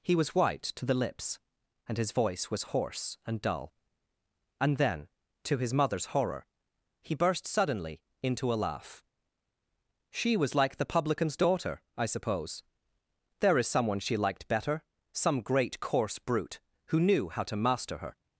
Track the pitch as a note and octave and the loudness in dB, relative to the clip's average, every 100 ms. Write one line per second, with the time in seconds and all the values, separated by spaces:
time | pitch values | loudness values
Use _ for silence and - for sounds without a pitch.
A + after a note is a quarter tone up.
0 | - F3 D3+ F#3 C#3 D2+ - - B2+ B2+ | 2 2 4 2 2 0 -8 -6 0 0
1 | A#2+ - - - _ _ _ _ - A2 | 0 -4 -10 -10 _ _ _ _ -6 -4
2 | A2 - G#2+ F2+ - G#2 - C3 D#2 - | 0 2 0 -2 -6 -6 -2 -2 -2 -6
3 | - - - A2+ G#2+ D#2+ C2+ _ _ _ | -10 -10 -8 -4 -2 -4 -8 _ _ _
4 | _ _ _ _ _ _ C#3+ C#3 C3+ D#2+ | _ _ _ _ _ _ 0 2 0 0
5 | D2+ _ _ _ - C3 B2 C3+ C3+ F#2 | -8 _ _ _ -4 -2 0 2 2 0
6 | - C#3+ G#2+ C#2 _ _ _ _ _ _ | -2 0 0 -4 _ _ _ _ _ _
7 | - D3 F3 F3 - - F3+ A2+ D#2+ D#2 | -8 0 2 0 -2 0 0 0 -4 -10
8 | _ _ B2+ B2 B2+ A2+ F2+ D2 - - | _ _ -4 0 0 0 -2 -4 -12 -20
9 | _ _ _ _ _ _ _ _ _ _ | _ _ _ _ _ _ _ _ _ _
10 | _ - A#3 A3 C#3 D3 C3+ - C#3+ E3+ | _ -2 2 2 2 2 2 0 0 0
11 | D3+ D3+ D#3+ - F3 F#3 - C#2+ _ - | 0 0 0 2 2 2 -2 -8 _ -4
12 | A#2 A#2+ - F#2+ D#2 - _ _ _ _ | -2 -2 -2 -2 -4 -12 _ _ _ _
13 | _ _ _ _ G3+ D3+ A#2 C3+ A2+ G2+ | _ _ _ _ 4 4 4 2 2 0
14 | - G#2+ G2 F#2+ - A2 C#3+ D#3 _ _ | -2 0 0 -2 -2 -2 0 -4 _ _
15 | _ - F3+ C#3 G#2 C3+ B2 - - C#3 | _ -2 0 0 2 2 2 -4 0 0
16 | G#2+ - - A#2 E2+ - _ _ - D#3+ | 0 -4 0 0 0 -12 _ _ -2 2
17 | F3+ F3+ F2 A2+ G2+ G#2+ A#2+ B2 - D#2 | 4 2 0 -4 -4 0 0 0 -4 -8
18 | E2+ - _ | -8 -12 _